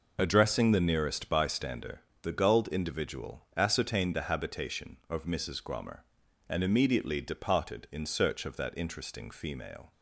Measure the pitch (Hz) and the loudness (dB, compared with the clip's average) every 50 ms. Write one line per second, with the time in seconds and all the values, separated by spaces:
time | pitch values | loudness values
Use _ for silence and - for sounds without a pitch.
0 | _ _ _ - 95 85 95 107 107 107 - - 117 113 107 95 87 85 80 80 | _ _ _ -2 0 6 8 6 6 6 4 4 6 6 6 6 4 4 2 2
1 | 76 73 - - - _ 80 78 78 71 - - - 65 62 58 57 50 - - | 0 0 -2 -6 -4 _ 2 2 2 2 -2 -6 -6 -6 -6 -8 -8 -10 -12 -14
2 | _ _ _ _ - 85 80 80 95 98 110 117 110 - - 95 90 85 67 76 | _ _ _ _ -6 -6 -2 2 4 6 6 6 4 2 -2 -2 -2 -2 -2 -4
3 | 76 - - 64 55 - 62 - _ _ _ 80 98 202 - - 113 - 113 98 | -6 -4 -6 -8 -8 -10 -12 -14 _ _ _ 0 2 2 2 0 0 0 0 0
4 | 92 90 82 80 - - 85 76 78 76 - - 71 - - - 78 80 - _ | 0 0 -2 -2 -2 -2 -2 -2 -2 -6 -6 -6 -6 -6 -6 -10 -10 -12 -18 _
5 | _ _ 82 80 73 85 85 78 - 85 67 - - - 67 57 50 50 - - | _ _ -6 -4 -2 -4 -4 -4 -4 -6 -8 -10 -8 -6 -8 -8 -8 -10 -14 -16
6 | _ _ _ _ _ _ _ _ _ - - 87 90 92 104 120 135 127 127 107 | _ _ _ _ _ _ _ _ _ -4 -2 0 2 4 4 4 6 4 4 2
7 | - - 78 71 64 - 80 - - - 95 85 - - - 57 - _ - 73 | 2 0 -4 -4 -2 -6 -8 -6 0 2 2 2 2 -2 -10 -12 -12 _ -8 -6
8 | 78 - - - 104 78 57 - - 76 - - 67 62 - - 85 82 - - | -6 -6 0 2 2 2 2 -2 -8 -8 -6 -4 -6 -6 -4 -4 -6 -6 -6 -10
9 | - - - - 53 55 - - - 78 71 64 52 50 50 - - - _ _ | -12 -12 -12 -12 -12 -12 -12 -8 -6 -6 -6 -6 -10 -12 -14 -14 -16 -20 _ _